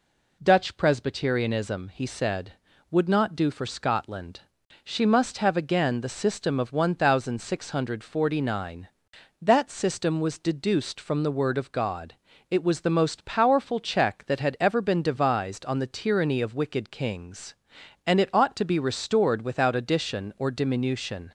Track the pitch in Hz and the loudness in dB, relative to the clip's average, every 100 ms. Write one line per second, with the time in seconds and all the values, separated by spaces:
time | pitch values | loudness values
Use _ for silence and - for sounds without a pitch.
0 | _ _ _ _ 147 185 - - 160 135 | _ _ _ _ 6 6 4 0 2 2
1 | 139 - 135 123 117 113 104 98 92 - | -2 -2 0 2 2 0 -2 -6 -6 -8
2 | 131 - 113 98 90 - _ _ _ 170 | -8 -2 -2 -2 -6 -18 _ _ _ 0
3 | 175 202 214 160 151 - 127 - 135 110 | 4 2 2 0 0 0 -8 -4 0 0
4 | - 101 87 - _ _ _ - - - | -2 -10 -10 -16 _ _ _ -20 -10 0
5 | 220 226 247 - 208 175 151 180 147 120 | 4 4 2 0 0 0 0 0 2 0
6 | 120 - 208 - 170 139 123 143 170 175 | -4 -2 -2 0 -2 0 0 2 0 2
7 | 147 131 123 117 - 180 - 143 123 113 | 4 4 0 -6 -4 -6 -4 -4 -2 -6
8 | - 156 156 151 131 104 90 85 92 _ | -6 -2 0 0 -2 -2 -6 -10 -18 _
9 | _ - - _ 175 254 277 - 190 - | _ -20 -20 _ 4 4 4 -4 -4 0
10 | 170 160 160 - 165 147 202 180 - - | -2 0 -2 -2 -4 -2 0 0 0 -12
11 | - 147 151 135 135 127 127 - 107 87 | -4 -2 0 0 0 0 -4 -2 -2 -2
12 | 82 - _ - _ 185 170 160 170 165 | -10 -18 _ -20 _ 0 0 0 0 2
13 | 160 - - - 240 277 - 240 - 196 | 2 -2 -6 2 4 4 0 -6 -2 0
14 | 117 - - 139 143 131 196 233 202 175 | 0 -2 -4 -2 -2 0 0 2 0 0
15 | 156 135 135 117 95 98 139 135 131 - | 0 2 2 2 -2 -8 -4 -4 -4 -4
16 | 214 202 156 131 117 123 151 135 107 - | 0 0 2 0 -2 -2 -2 -4 -6 -6
17 | 131 92 87 95 - - _ - - _ | -6 -6 -12 -16 -18 -20 _ -20 -20 _
18 | - 185 190 202 262 - 180 170 131 - | 2 2 4 2 2 0 -2 0 0 -4
19 | - 220 175 113 120 127 127 123 120 156 | 0 2 2 0 -2 0 2 0 0 -2
20 | - 104 98 - 135 127 135 127 127 127 | -2 -6 -8 -4 -4 -2 -2 0 0 -4
21 | - 92 87 | -6 -10 -10